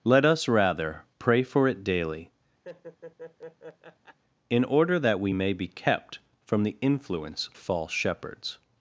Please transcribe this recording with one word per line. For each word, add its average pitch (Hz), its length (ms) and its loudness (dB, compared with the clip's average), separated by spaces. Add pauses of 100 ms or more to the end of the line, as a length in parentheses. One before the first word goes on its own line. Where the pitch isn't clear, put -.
Let 135 220 6
us 156 220 2
rather 85 560 2 (160)
pray 123 240 4
for 135 240 2
it 98 160 -2
daily, 85 480 -2 (2250)
in 120 160 2
order 170 360 2
that 107 200 2
we 98 140 0
may 95 180 0
be 92 160 -4
kept - 520 -4 (260)
from 107 180 0
the 104 180 -2
influence 90 720 -4
false 85 380 -6
shepherds. - 640 -6 (240)